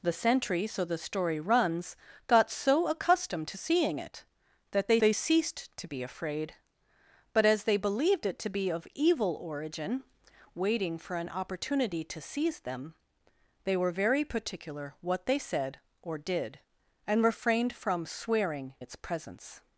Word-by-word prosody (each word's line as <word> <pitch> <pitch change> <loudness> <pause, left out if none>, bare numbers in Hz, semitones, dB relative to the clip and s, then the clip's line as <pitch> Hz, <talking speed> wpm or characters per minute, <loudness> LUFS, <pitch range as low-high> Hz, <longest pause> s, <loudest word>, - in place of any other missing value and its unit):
The 175 - +2
sentry, 205 0 +2
so 205 -4 -2
the 170 -1 -2
story 165 -1 -2
runs, 180 -2 +2 0.3
got 225 -3 +7
so 290 +5 +3
accustomed 315 - +2
to - - -8
seeing 335 - +2
it, - - -12 0.5
that 200 +1 0
they 230 0 +6
they 215 -1 +6
ceased 320 +8 +1
to 180 - -8
be 135 -5 -6
afraid; 155 +4 -5 0.8
but, 220 -1 +5
as 215 -1 +6
they 215 -2 +4
believed 215 - +2
it 185 - -3
to 215 - -3
be 195 -1 -1
of 165 -1 -4
evil 275 - +3
origin, 155 - -5 0.5
waiting 190 -3 0
for 175 +2 -8
an 170 0 -4
opportunity 190 - -2
to 160 0 -9
seize 305 - -2
them, 130 +5 -8 0.7
they 190 -1 +1
were 180 0 +1
very 235 - +3
particular 160 - -7
what 180 +1 -3
they 265 +2 +3
said 135 - -3 0.2
or 160 -3 -6
did, 175 +4 -3 0.5
and 215 +2 +3
refrained 230 +1 +3
from 185 -8 -2
swearing 160 -11 -2
its 125 0 -13
presence. 165 -2 -9
190 Hz, 155 wpm, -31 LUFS, 165-230 Hz, 0.8 s, got